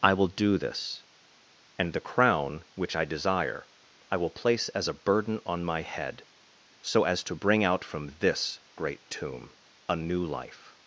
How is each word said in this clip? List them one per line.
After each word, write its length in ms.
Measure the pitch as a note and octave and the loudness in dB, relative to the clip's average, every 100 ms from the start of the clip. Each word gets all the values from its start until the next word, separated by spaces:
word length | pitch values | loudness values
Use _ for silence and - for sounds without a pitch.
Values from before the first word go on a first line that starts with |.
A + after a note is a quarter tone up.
I 100 | F#2+ | 6
will 140 | F#2+ F#2+ | 6 2
do 300 | F#2+ G#2 F#2+ | 4 4 4
this; 460 | C#2 - - - - _ _ _ _ _ _ - | 0 -6 -10 -12 -16 _ _ _ _ _ _ -6
and 160 | F2 | -4
the 60 | D#2+ | -4
crown, 640 | - - B2 E2 C#2 D#2 - | -2 4 4 4 -2 -6 -12
which 220 | - F2+ E2 | -6 -4 -2
I 80 | |
desire, 640 | D#2 D#2 G2 F#2 C#2+ - - _ _ _ _ | -2 0 0 0 -2 -6 -14 _ _ _ _
I 60 | F#2+ | -2
will 140 | E2+ | -2
place 380 | - A#2+ A#2 - | 0 0 0 -2
as 180 | G#2+ F2+ | -4 -4
a 60 | |
burden 460 | D2 - G#2 G#2+ A2 - | -2 2 2 2 -6 -4
on 180 | F2 | -4
my 180 | F2 D#2+ | -2 -4
head, 420 | D#2 - C#2 - - _ _ _ _ _ | -6 -8 -8 -10 -20 _ _ _ _ _
so 220 | - A2+ | 0 2
as 180 | F#2 F2+ | 2 0
to 120 | - | -4
bring 300 | E2+ G2+ G#2+ | -2 2 4
out 200 | F#2+ F2+ | 4 2
from 320 | - D#2 D2 C#2+ | -2 -8 -8 0
this 400 | F#2+ - - - _ - | 0 0 -6 -10 _ -6
great 340 | D#2 C#2+ _ | -6 -6 _
tomb 420 | - D2+ B1+ A#1+ - _ _ - | -10 -8 -10 -14 -20 _ _ -4
a 60 | E2+ | -4
new 280 | E2 F2+ | -2 -2
life. 520 | E2+ C2 A#1+ - - - | -2 -6 -8 -16 -20 -20